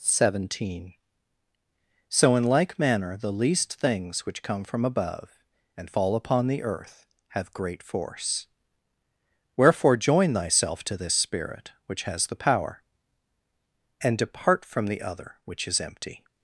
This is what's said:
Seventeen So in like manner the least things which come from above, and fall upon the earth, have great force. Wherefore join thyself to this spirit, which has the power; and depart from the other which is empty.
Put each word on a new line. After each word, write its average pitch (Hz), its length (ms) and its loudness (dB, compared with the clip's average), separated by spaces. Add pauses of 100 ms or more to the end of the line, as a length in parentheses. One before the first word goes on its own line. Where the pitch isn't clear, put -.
Seventeen 95 920 0 (1120)
So - 260 6
in 120 80 2
like 135 360 2
manner 104 360 0
the 104 160 -4
least 123 440 -2
things 95 500 -2
which - 160 -8
come 101 220 -4
from 117 200 -4
above, 104 460 -2 (460)
and 90 140 -12
fall 98 260 0
upon 123 320 0
the 139 160 -2
earth, - 420 -8 (300)
have 95 160 -4
great 90 320 -6
force. - 640 -8 (1080)
Wherefore 135 400 6
join 156 360 4
thyself 85 520 -2
to 101 100 -4
this 87 180 -4
spirit, - 600 -4 (140)
which - 160 -6
has 87 240 -2
the - 100 -8
power; 101 440 0 (1200)
and 117 160 2
depart - 460 0
from 110 220 -4
the 101 160 -4
other - 420 -10
which - 240 -8
is 87 140 -2
empty. - 420 -12 (200)